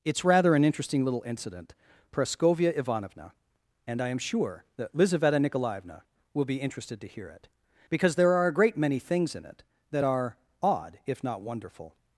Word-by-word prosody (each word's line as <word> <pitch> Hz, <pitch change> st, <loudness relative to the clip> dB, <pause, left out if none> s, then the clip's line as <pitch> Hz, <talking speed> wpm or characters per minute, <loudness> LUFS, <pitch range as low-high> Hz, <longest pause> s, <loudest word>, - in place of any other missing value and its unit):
It's 155 Hz, +1 st, -2 dB
rather 180 Hz, -2 st, +6 dB
an 145 Hz, 0 st, +6 dB
interesting 145 Hz, -2 st, 0 dB
little 125 Hz, -2 st, -2 dB
incident, 100 Hz, -8 st, -10 dB, 0.4 s
Praskovya 170 Hz, 0 st, +2 dB
Ivanovna, 115 Hz, -8 st, -5 dB, 0.5 s
and 120 Hz, +1 st, -5 dB
I 125 Hz, -, -1 dB
am 125 Hz, +1 st, -3 dB
sure 215 Hz, -, -3 dB
that -, -, -9 dB
Lizaveta 165 Hz, -5 st, +4 dB
Nikolaevna 120 Hz, -, -3 dB, 0.3 s
will 145 Hz, -1 st, 0 dB
be 135 Hz, 0 st, -4 dB
interested 135 Hz, -1 st, -7 dB
to -, -, -12 dB
hear -, -, -14 dB
it, -, -, -23 dB, 0.4 s
because 165 Hz, 0 st, +2 dB
there 180 Hz, 0 st, +6 dB
are 180 Hz, 0 st, +4 dB
a 175 Hz, -, -1 dB
great 215 Hz, +6 st, +4 dB
many 145 Hz, -4 st, 0 dB
things 175 Hz, +2 st, -1 dB
in -, -, -13 dB
it -, -, -21 dB, 0.3 s
that 145 Hz, -1 st, 0 dB
are 130 Hz, -4 st, -1 dB, 0.3 s
odd -, -, -1 dB
if -, -, -5 dB
not 95 Hz, -, -5 dB
wonderful. 100 Hz, -8 st, -11 dB
145 Hz, 175 wpm, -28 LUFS, 120-170 Hz, 0.5 s, rather